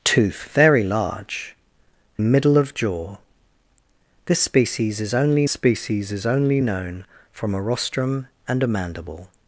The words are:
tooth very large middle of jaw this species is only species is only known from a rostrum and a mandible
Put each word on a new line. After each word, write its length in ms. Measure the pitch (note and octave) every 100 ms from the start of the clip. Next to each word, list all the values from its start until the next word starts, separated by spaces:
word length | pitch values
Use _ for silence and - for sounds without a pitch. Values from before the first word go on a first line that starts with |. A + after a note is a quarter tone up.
tooth 460 | - - G2+ - -
very 300 | C#3+ D#3 C3+
large 720 | F#2+ G#2+ F#2 G2 G2 - - _ _ _ _ _ _ -
middle 380 | G#2+ C#3 C#3+ C#3+
of 180 | C#3
jaw 440 | - A2 E2+ E2 G2 _ _ _ _ _ _ _ _ _ _ -
this 140 | E3+
species 600 | - C3+ A#2 - A2 G#2+
is 140 | G#2+
only 320 | A#2+ D3 D3 C#3+
species 640 | - B2+ A2 - G#2 G2
is 140 | G2+ A2+
only 340 | C3+ C#3 C#3
known 460 | B2 F#2+ F2+ F2+ F#2 - _
from 220 | - G#2+
a 60 | G2
rostrum 680 | G2+ B2 - - C3 C3+ C3 _ -
and 160 | B2+
a 40 | B2
mandible 640 | G#2 F2+ E2 D#2+ D#2+ F#2 _